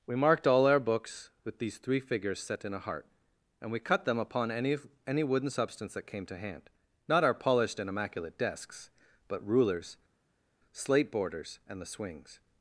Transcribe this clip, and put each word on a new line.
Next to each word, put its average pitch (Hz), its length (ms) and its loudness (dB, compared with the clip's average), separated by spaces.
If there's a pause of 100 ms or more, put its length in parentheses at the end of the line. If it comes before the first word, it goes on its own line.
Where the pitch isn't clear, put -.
We 120 100 -4
marked 156 320 4
all 131 180 8
our 143 140 6
books 113 500 -2 (140)
with - 160 -10
these 110 180 -4
three 131 220 0
figures 101 420 -4
set - 240 -8
in 101 80 -6
a 95 60 -6
heart, 82 260 -8 (560)
and 110 100 -6
we 113 80 -4
cut 185 260 0
them 117 120 0
upon 117 320 -2
any 127 280 -2 (280)
any 147 180 0
wooden 131 280 0
substance 110 460 -4
that 98 120 -10
came 101 200 -8
to 95 120 -10
hand, 95 320 -10 (380)
not 160 160 4
our 123 100 4
polished 120 460 2
and 95 100 -4
immaculate 95 480 -6
desks, - 540 -8 (360)
but 98 200 -6
rulers, 104 500 2 (760)
slate - 380 0
borders, 85 560 -6
and 95 140 -10
the 87 60 -10
swings. 82 560 -12 (180)